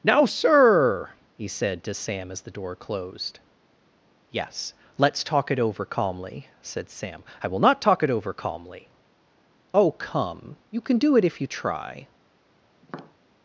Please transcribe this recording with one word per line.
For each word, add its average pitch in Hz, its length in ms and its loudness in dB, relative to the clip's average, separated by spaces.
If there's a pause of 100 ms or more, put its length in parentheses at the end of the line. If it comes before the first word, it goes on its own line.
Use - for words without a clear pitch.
"Now, 262 220 6
sir!" 190 840 4 (240)
he 104 140 -8
said 95 340 -2
to 104 120 -6
Sam, 95 360 -8
as 95 120 -10
the 101 100 -16
door 92 240 -8
closed. - 640 -8 (920)
"Yes, - 420 -8 (260)
let's 139 240 2
talk 143 280 0
it 131 80 0
over 107 280 -2
calmly," 95 640 -4 (100)
said - 300 -10
Sam. - 320 -12 (200)
"I 104 40 -4
will 92 120 -2
not 269 220 4
talk 190 220 4
it 139 80 0
over 104 240 -2
calmly!" 85 540 -10 (840)
"Oh, 185 200 4
come! 98 640 -6 (120)
You 226 140 -6
can 247 160 2
do 294 180 6
it 196 80 6
if - 160 -2
you 135 60 -4
try." 80 640 -6 (1400)